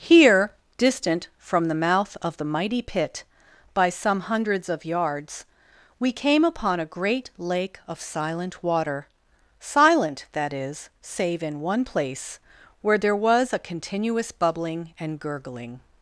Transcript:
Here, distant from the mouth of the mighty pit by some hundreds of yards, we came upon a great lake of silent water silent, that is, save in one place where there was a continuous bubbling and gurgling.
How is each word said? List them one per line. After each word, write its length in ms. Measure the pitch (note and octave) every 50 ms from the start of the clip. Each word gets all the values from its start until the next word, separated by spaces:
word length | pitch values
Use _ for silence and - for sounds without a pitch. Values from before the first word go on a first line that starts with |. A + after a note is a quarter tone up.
| -
Here, 520 | - E4 E4+ D#4 B3 G3+ F#3 G3+ G#3 _ _ _ _ _ -
distant 480 | A#3+ C4 B3+ - - F3+ D#3+ F3 - - _
from 300 | _ - - - E3+ E3+
the 80 | E3 D#3
mouth 420 | D#3+ E3 E3+ F#3 F#3+ G3+ - - - -
of 140 | E3+ D#3+
the 60 | - D3+
mighty 380 | D3+ D3+ D#3 F#3 G#3+ A#3+ B3
pit 420 | A#3 - - F#3 D#3 C#3+ - - - _ _ _ _ _ - _ _ _ _
by 160 | G3 F#3 F3+
some 300 | F3 - - G#3+ G3 G3
hundreds 460 | E3+ - A3+ A3 A3+ G#3+ G3+ F#3+ E3+
of 160 | - E3+ D3 -
yards, 640 | D#3+ E3 F3 F3 D3+ C#3+ D3 D3+ - - - - _ _ _ _ _ _ _ _ _ _ _
we 120 | B3 C4
came 320 | B3 - - C#4+ C#4+ D#4 D#4+
upon 360 | E4+ E4 - A3+ G3+ F3+ F3
a 80 | D#3+
great 420 | D#3+ - F3 F#3 G3+ A#3+ C4+ B3+ - _
lake 400 | - F3 F3 F3+ F3+ F#3 F#3+ - - _
of 140 | - E3+ -
silent 640 | - - - D#3+ D3+ D#3 E3 E3+ F3+ F#3 - - -
water 440 | E3+ E3+ E3 D#3+ D3+ C#3+ C#3 C#3+ _ _ _ _ _ _ _ _ _ _ _
silent, 680 | - - - C#4+ D4 D#4 E4+ D#4 G3 D#3 C#3 - - _ -
that 200 | D#3 D3 D3 C#3+
is, 360 | C3+ C3+ C3+ D3 - - - _ _
save 420 | - - - - G3 E3+ E3+ E3 E3
in 160 | D3+ D3+ D3
one 240 | D3 F3 G3+ A#3+ B3+
place 560 | - - F3 C#3+ C3 C3 - - - - - _ _ - - - - _ _
where 180 | - G#3 G#3+
there 160 | G3+ G#3 G#3 G#3
was 380 | G#3 G#3+ A3+ A#3 A#3+ C4 B3
a 80 | - -
continuous 720 | - - F3 E3 - - G3+ G3 G#3+ A#3 A#3 A3+ A3 -
bubbling 640 | - _ F3+ E3 E3 E3 E3 E3 D#3+ E3+ E3+ E3 _ -
and 180 | E3 D#3 D#3
gurgling. 600 | D3+ - D3+ D3 C#3 C3 C3+ B2 A#2+ A#2+ A#2 B2 B2+ _ _ _ _